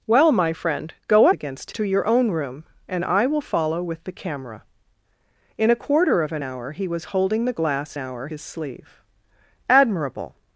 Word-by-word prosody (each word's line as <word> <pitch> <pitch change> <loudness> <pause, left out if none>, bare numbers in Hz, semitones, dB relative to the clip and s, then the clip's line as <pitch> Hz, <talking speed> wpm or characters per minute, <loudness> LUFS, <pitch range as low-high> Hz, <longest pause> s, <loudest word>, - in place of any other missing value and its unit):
"Well, 275 +8 +6
my 180 - +2
friend, 165 -1 -3 0.2
go 210 +1 +7
against 140 -2 -5
to 220 - -4
your 195 -1 0
own 235 +1 +3
room, 150 -3 -5 0.2
and 180 -1 -2
I 200 +6 +3
will 300 +2 0
follow 160 - -1
with 165 -2 -6
the 185 - -7
camera." 135 - -8 1.0
In 220 +2 +4
a 235 - 0
quarter 295 - +3
of 155 - -4
an 150 -2 -4
hour 130 0 -7
he 190 +4 -5
was 170 +2 -6
holding 215 +5 +1
the 250 - -2
glass 145 -2 -2
hour 130 0 -7
his 155 -1 -9
sleeve. 155 -5 -10 0.7
"Admirable!" 215 - +3
170 Hz, 175 wpm, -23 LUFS, 150-220 Hz, 1.0 s, go